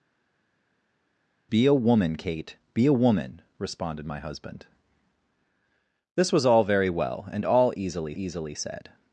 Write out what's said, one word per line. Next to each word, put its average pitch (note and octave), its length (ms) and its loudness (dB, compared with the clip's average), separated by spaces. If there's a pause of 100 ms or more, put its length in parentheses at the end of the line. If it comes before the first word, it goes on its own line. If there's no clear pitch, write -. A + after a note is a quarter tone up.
(1500)
"Be A2+ 160 4
a C#3+ 80 6
woman, A2 420 2
Kate! D#2+ 400 -8 (180)
be A2+ 120 2
a D3 60 4
woman," G2+ 500 0 (160)
responded E2 480 -8
my D2 140 -10
husband. - 480 -14 (1500)
This F3+ 180 0
was C#3 140 2
all A#2 160 8
very G2 280 2
well, E2 420 -4
and G#2 120 -4
all B2 320 2
easily E2 400 -6
easily E2 380 -8
said. - 380 -12 (220)